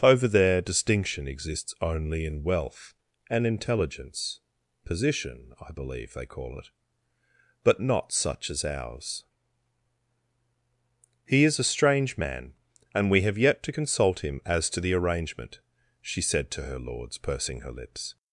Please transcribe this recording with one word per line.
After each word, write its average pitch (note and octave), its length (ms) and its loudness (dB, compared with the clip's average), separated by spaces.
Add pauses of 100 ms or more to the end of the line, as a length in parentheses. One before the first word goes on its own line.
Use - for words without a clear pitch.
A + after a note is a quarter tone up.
Over B2+ 240 8
there F#2 340 6
distinction F#2 640 0
exists C#2 520 -8
only D#2+ 460 -2
in D2+ 180 -6
wealth E2 520 -2 (340)
and A#2+ 160 2
intelligence G#2 920 -2 (440)
position, B1+ 800 -4
I - 100 -14
believe C2 420 -8
they B1+ 120 -8
call B1+ 320 -10
it, - 120 -16 (920)
but - 160 4
not A#2 320 0
such - 380 -4
as D2 160 -4
ours. C2+ 600 -8 (2000)
He C#3 160 6
is D3+ 160 4
a - 140 0
strange C#3 440 4
man, C2 360 -4 (420)
and G2+ 160 4
we G2 100 6
have G2+ 160 0
yet C3 260 4
to - 80 -6
consult A#2 520 0
him C#2 240 -4
as E2+ 240 0
to - 120 -4
the F2+ 120 0
arrangement," E2+ 680 -2 (420)
she - 200 -6
said - 300 -2
to - 120 -8
her C2 160 -8
lords, A#1+ 380 -10
pursing C2 440 -6
her B1+ 100 -12
lips. - 440 -14 (180)